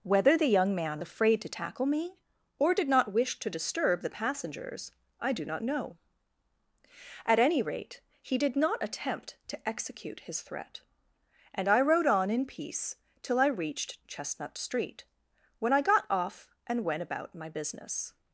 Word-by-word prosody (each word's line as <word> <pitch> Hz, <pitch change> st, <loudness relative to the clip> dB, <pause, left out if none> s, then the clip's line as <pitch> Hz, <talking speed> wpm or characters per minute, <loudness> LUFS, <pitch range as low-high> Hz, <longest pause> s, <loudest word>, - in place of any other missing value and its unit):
Whether 200 Hz, -, +6 dB
the 320 Hz, -2 st, +3 dB
young 195 Hz, -4 st, +5 dB
man 160 Hz, -3 st, -3 dB
afraid 220 Hz, +5 st, +3 dB
to -, -, -8 dB
tackle 255 Hz, -, -4 dB
me, 315 Hz, +6 st, -1 dB, 0.4 s
or 310 Hz, +6 st, +4 dB
did 365 Hz, -6 st, +1 dB
not 255 Hz, -6 st, +5 dB
wish 245 Hz, +4 st, +1 dB
to 220 Hz, -, -4 dB
disturb 175 Hz, -, +1 dB
the -, -, -3 dB
passengers, 280 Hz, -, -5 dB, 0.3 s
I 265 Hz, -, +1 dB
do 255 Hz, -, -3 dB
not 160 Hz, +7 st, -5 dB
know. 285 Hz, +5 st, -3 dB, 1.3 s
At 225 Hz, 0 st, +6 dB
any 285 Hz, +8 st, +5 dB
rate, -, -, -6 dB, 0.2 s
he 255 Hz, -, -1 dB
did 280 Hz, -2 st, +1 dB
not 310 Hz, +3 st, +2 dB
attempt -, -, -5 dB
to -, -, -5 dB
execute -, -, -7 dB
his -, -, -5 dB
threat, -, -, -10 dB, 0.7 s
and 195 Hz, 0 st, -2 dB
I 210 Hz, +5 st, +7 dB
rode 320 Hz, +3 st, +5 dB
on 195 Hz, -5 st, +4 dB
in 255 Hz, +4 st, +1 dB
peace -, -, -5 dB, 0.3 s
till 250 Hz, -1 st, 0 dB
I 265 Hz, -, +7 dB
reached 240 Hz, -, -3 dB
Chestnut -, -, -6 dB
street, -, -, -4 dB, 0.5 s
when 235 Hz, +2 st, +1 dB
I 280 Hz, +1 st, +6 dB
got 405 Hz, +3 st, +5 dB
off 185 Hz, -1 st, -2 dB, 0.2 s
and 240 Hz, -1 st, -1 dB
went 160 Hz, -1 st, -1 dB
about 170 Hz, -, -7 dB
my 160 Hz, -1 st, -10 dB
business. 155 Hz, 0 st, -5 dB
240 Hz, 165 wpm, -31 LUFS, 190-285 Hz, 1.3 s, I